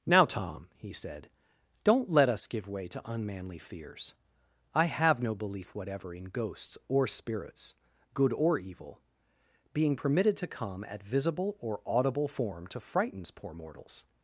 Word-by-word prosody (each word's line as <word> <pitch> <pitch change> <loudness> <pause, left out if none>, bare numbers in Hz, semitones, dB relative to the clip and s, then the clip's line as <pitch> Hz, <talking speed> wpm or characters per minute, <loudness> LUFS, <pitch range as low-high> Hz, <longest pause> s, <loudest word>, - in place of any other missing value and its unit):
"Now, - - +10
Tom," - - -5
he - - -11
said, - - -4 0.5
"don't 230 +2 +6
let 145 -5 +8
us 120 -4 +2
give 110 -4 -5
way 100 -2 -6
to 90 - -8
unmanly 100 -6 -6
fears. 75 - -9 0.6
I 160 +3 +6
have 160 -5 +4
no 115 -3 0
belief 100 -3 -8
whatever 100 -3 -7
in 90 +1 -11
ghosts 95 - -3
or 135 0 +3
spirits, 110 -3 -2 0.4
good 135 -3 +4
or 160 +6 +4
evil, 90 -1 -13 0.7
being 150 -1 +3
permitted 175 - +3
to 180 - -3
come 100 -4 -7
at 105 -1 -10
visible 160 - 0
or 110 -3 -5
audible 135 +4 +2
form 100 -11 -4
to - - -7
frightens 95 -3 -1
poor - - -12
mortals. 80 -3 -12
115 Hz, 155 wpm, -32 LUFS, 95-145 Hz, 0.7 s, Now